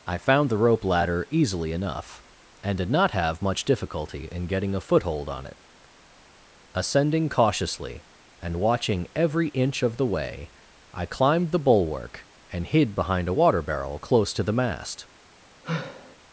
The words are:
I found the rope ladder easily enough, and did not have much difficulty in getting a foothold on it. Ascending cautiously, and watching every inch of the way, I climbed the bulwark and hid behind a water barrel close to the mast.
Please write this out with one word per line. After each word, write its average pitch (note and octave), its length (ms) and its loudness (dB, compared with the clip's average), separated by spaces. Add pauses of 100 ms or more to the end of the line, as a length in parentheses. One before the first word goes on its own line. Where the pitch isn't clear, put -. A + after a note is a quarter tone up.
I F2+ 100 -2
found C#3 320 2
the A2+ 80 0
rope A2+ 260 4
ladder F2 460 2
easily F#2 440 0
enough, - 500 -6 (400)
and G2+ 140 0
did F#2 120 -2
not F3 220 2
have E2+ 300 -2
much F#2+ 240 -2
difficulty D#2+ 640 -2
in F2 160 -6
getting F#2+ 260 -2
a F#2+ 60 -2
foothold D#2 480 0
on C#2 180 -8
it. - 120 -16 (1160)
Ascending D3 540 2
cautiously, F#2 800 0 (360)
and F2 140 -4
watching G2+ 580 0
every D#3+ 360 0
inch C3+ 320 0
of A#2+ 160 0
the C3+ 80 0
way, D2 460 -4 (420)
I F#2 120 -4
climbed D#3 460 2
the F3 80 0
bulwark E2+ 680 2 (240)
and E2+ 140 -4
hid C3+ 300 2
behind F2+ 320 0
a F2+ 60 0
water G#2+ 320 4
barrel C#2+ 360 -4
close A2 380 2
to F#2+ 100 -2
the G2+ 80 0
mast. A#2 540 -4 (1300)